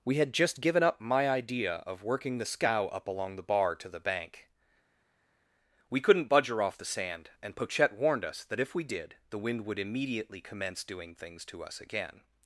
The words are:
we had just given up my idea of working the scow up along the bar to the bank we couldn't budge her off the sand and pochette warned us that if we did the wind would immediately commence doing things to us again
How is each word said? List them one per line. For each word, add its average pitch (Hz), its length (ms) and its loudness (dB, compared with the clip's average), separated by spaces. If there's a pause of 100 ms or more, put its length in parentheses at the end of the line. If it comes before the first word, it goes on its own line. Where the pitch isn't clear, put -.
we 127 120 2
had 143 180 2
just 160 280 2
given 165 200 4
up - 180 4
my 131 300 4
idea 120 460 0 (100)
of 92 180 -8
working 127 340 -2
the 110 80 -2
scow 110 420 2
up - 200 -6
along 95 280 -4
the 92 80 -10
bar 95 320 2
to - 140 -14
the 87 100 -12
bank 90 500 -6 (1400)
we 135 120 0
couldn't 165 280 6
budge 139 200 6
her 113 120 -2
off 98 160 0
the 95 80 -14
sand 87 460 -6 (100)
and 104 140 -10
pochette - 380 2
warned 123 320 0
us - 200 -10
that 107 140 -4
if 131 160 -4
we 170 80 -2
did 95 320 -8 (160)
the 104 80 -6
wind 113 260 -2
would 101 140 -4
immediately 107 640 -4
commence 95 420 -6
doing 85 320 -10
things 85 320 -14
to 85 160 -12
us - 180 -12
again 98 400 -8 (240)